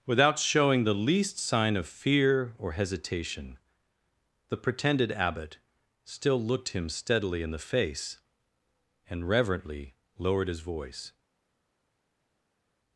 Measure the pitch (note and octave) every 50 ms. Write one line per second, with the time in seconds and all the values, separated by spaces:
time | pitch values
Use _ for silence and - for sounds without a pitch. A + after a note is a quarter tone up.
0 | _ - B2 A2+ C#3 D3+ D3 - - - - D3+ C#3+ C#3+ C3+ B2+ A2+ A2 G#2 G2+
1 | G#2+ C3 F3 G3+ G3 G3+ - - - - C3 A2+ A2 A2 G#2+ F#2+ E2+ - - -
2 | - C#3 C#3+ C#3+ C#3 C3+ C3+ C3 B2+ A#2+ A2+ - G#2 F2 D#2 F#2 G2+ F2 F#2+ E2+
3 | - - F#2 F2 E2 - - D#2+ C#2+ C2 C2 - _ _ _ _ _ _ _ _
4 | _ _ _ _ _ _ _ _ _ _ A#2 - - C3 A#2+ - - D3 D3 C3
5 | B2 G#2 G#2+ G#2+ F2+ F2 D#2+ D#2+ D#2 D2+ - - _ _ _ _ _ _ _ _
6 | _ - - - - C#3+ C3+ B2+ A2 A2 B2+ B2 - - - F#2+ E2+ D#2+ - -
7 | - - A#2 A2 G2+ F#2+ F2 E2+ E2 D#2+ D#2+ D#2 - - - B2+ G#2+ D#2 C#2+ -
8 | - - - - _ _ _ _ _ _ _ _ _ _ _ _ _ _ _ _
9 | _ - F2 E2+ F2 F2 G#2 A#2+ B2 G2+ F#2 E2+ - D#2 D2+ D2 C#2 C2+ _ _
10 | _ _ _ - F2 F#2 G2 F#2+ F#2 F2+ E2+ E2 D#2+ F2 E2+ D#2 C#2 C2 - -
11 | - - _ _ _ _ _ _ _ _ _ _ _ _ _ _ _ _ _ _
12 | _ _ _ _ _ _ _ _ _ _ _ _ _ _ _ _ _ _ _